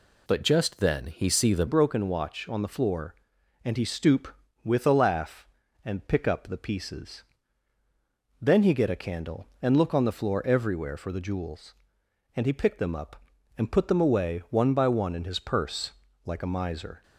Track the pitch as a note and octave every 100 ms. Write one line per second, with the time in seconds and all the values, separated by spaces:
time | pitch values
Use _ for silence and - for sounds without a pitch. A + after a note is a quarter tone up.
0 | _ _ - F2 F2 D#3 - - F#2+ C#2+
1 | C#2+ - F#2 - A#2 F2+ D#2 D3+ D3 A#2+
2 | F#2+ F2 D2+ - - A2 G2+ - A#2 E2+
3 | D#2+ _ _ _ _ _ B2 A2+ A2 -
4 | - C3+ - - _ _ A2 A#2 D3 C#3
5 | A2+ E2 D#2 - _ _ _ _ A#2+ G2
6 | - D3+ - E2+ - F#2 - G2 - D2+
7 | - - _ _ _ _ _ _ _ _
8 | _ _ _ _ A#2+ G3 G3+ C#3 G#2+ F2
9 | - E2+ E2 D#2+ - _ B2 C#3 D#3+ D3
10 | A#2 - G#2+ G2 - B2+ A#2 F2 D2 D2
11 | G2 F#2 F2+ G2 E2 D2+ - _ _ _
12 | _ _ _ - B2 C#3 A3 - F#2 D#2+
13 | D2 - _ _ _ - A2+ G3 - F3+
14 | E3 A2 E2+ E2+ - A2+ B2+ C3+ C3 A#2
15 | F#2 F2 F2+ F2+ - A#2+ D2+ - - _
16 | _ _ - E2+ F#2 F#2 F2+ E2 - -
17 | _